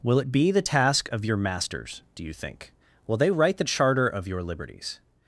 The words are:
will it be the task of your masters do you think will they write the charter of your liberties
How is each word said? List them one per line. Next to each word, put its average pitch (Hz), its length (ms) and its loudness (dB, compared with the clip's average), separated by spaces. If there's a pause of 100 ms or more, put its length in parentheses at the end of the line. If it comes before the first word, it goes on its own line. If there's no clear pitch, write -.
will 123 160 4
it 135 120 -2
be 143 180 4
the 196 140 2
task 139 500 2
of 110 140 -4
your 110 100 2
masters 90 680 -4 (120)
do 87 80 -10
you 78 100 -8
think - 380 -12 (340)
will 113 120 0
they 156 140 4
write 175 260 2
the 180 80 -2
charter 131 420 2
of 95 220 -4
your 92 140 -4
liberties 78 580 -10 (280)